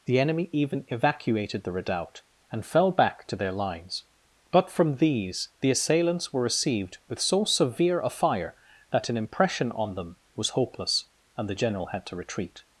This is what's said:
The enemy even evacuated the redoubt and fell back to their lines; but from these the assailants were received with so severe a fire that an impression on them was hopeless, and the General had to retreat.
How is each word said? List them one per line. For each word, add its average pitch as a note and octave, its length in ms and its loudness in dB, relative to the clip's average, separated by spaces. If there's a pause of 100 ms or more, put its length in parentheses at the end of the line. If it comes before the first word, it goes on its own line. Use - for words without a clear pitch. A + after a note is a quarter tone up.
The B2+ 140 4
enemy D#3+ 320 2
even C#3 360 -2
evacuated A2+ 760 0
the F#2 80 -4
redoubt F2+ 500 -4 (300)
and A2 140 -6
fell F3+ 260 4
back - 360 2
to - 80 -4
their F#2+ 160 -2
lines; F#2 520 -4 (480)
but F#3 200 4
from D#3 240 2
these A#2 540 0 (120)
the C3+ 100 4
assailants E3+ 640 0
were C3 80 0
received A#2+ 560 0 (100)
with A#2+ 120 -8
so G3 260 2
severe E3+ 560 2
a A#2 80 0
fire A#2+ 460 0 (360)
that - 180 0
an A#2+ 80 0
impression A#2+ 540 0
on G#2+ 240 -4
them F2+ 200 -8 (200)
was G#2+ 140 -2
hopeless, - 560 -2 (320)
and G#2+ 100 -6
the G2+ 80 -4
General G2 320 -2
had - 200 -8
to - 80 -10
retreat. - 480 -8 (160)